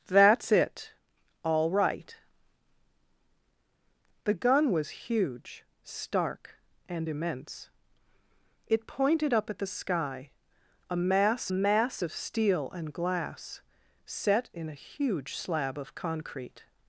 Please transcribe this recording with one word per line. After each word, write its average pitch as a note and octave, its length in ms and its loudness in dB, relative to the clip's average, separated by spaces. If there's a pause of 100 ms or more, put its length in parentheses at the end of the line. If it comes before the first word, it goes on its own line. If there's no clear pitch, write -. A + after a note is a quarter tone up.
"That's G3+ 440 8
it, - 420 2 (500)
all D#3+ 280 2
right." F#3 440 0 (2000)
The G#3 100 2
gun B3+ 380 4
was D#3 180 0
huge. - 760 -4 (180)
Stark - 760 -4 (280)
and E3 220 -2
immense D3+ 640 -6 (1000)
it A3 160 0
pointed C#4+ 480 0
up G#3+ 160 0
at G3+ 80 -6
the G3 100 -4
sky, C#3 600 -6 (640)
a F3+ 40 -2
mass F#3+ 560 2
mass G#3 520 0
of E3 100 -4
steel F#3+ 600 -2
and D#3+ 220 -8
glass, E3+ 680 -4 (460)
set - 480 0
in D#3+ 160 -6
a D3+ 40 -10
huge F3+ 640 -4
slab C#3 420 -2
of C#3 160 -8
concrete. - 720 -8 (240)